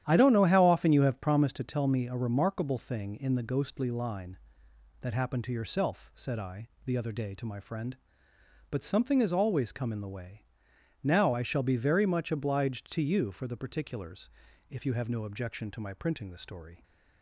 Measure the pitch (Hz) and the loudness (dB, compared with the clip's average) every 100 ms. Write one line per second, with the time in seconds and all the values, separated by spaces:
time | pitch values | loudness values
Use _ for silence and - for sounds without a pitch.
0 | - 175 269 220 185 190 180 170 165 147 | 4 6 8 8 6 8 8 6 6 6
1 | 139 127 - 147 139 - 127 147 139 131 | 6 2 2 4 2 0 -4 0 0 0
2 | 123 123 123 123 180 - 147 127 - 113 | -2 -2 0 2 0 0 -2 -4 -4 -6
3 | 101 104 135 127 113 131 139 - 127 120 | -6 -6 -2 -2 0 -2 -2 -4 -4 -2
4 | 120 98 90 92 - _ - - - _ | -4 -6 -10 -14 -20 _ -20 -20 -20 _
5 | 123 113 127 127 120 120 110 - 160 - | -6 -4 -2 -4 -4 -4 -4 -2 -2 -4
6 | - - - 113 92 95 113 _ - 127 | -18 -12 -6 -6 -6 -10 -16 _ -4 -4
7 | 113 107 104 98 117 101 - 113 117 - | -4 -6 -8 -8 -8 -10 -10 -8 -8 -10
8 | _ _ _ _ _ - _ 143 - 208 | _ _ _ _ _ -20 _ -6 0 0
9 | 247 277 214 175 220 170 113 - 123 107 | 2 2 2 2 2 2 -2 -4 -4 -4
10 | 101 95 90 101 _ _ _ _ _ _ | -6 -10 -14 -18 _ _ _ _ _ _
11 | 135 180 175 120 120 139 123 123 127 175 | 2 4 4 2 0 0 0 2 2 2
12 | 208 170 - 151 139 139 139 127 - - | 2 0 -2 -2 0 0 0 -4 -6 -2
13 | 147 196 113 - 123 117 127 - 147 117 | 0 0 0 -4 -8 -6 -6 -6 -6 -8
14 | 85 90 - - - _ _ 131 139 120 | -10 -14 -20 -20 -20 _ _ -6 -2 -2
15 | 117 117 107 101 117 - 110 110 104 98 | -2 -4 -6 -6 -6 -6 -8 -6 -10 -6
16 | 165 160 98 85 - 92 80 85 _ _ | -4 -4 -8 -12 -14 -14 -14 -20 _ _
17 | _ _ | _ _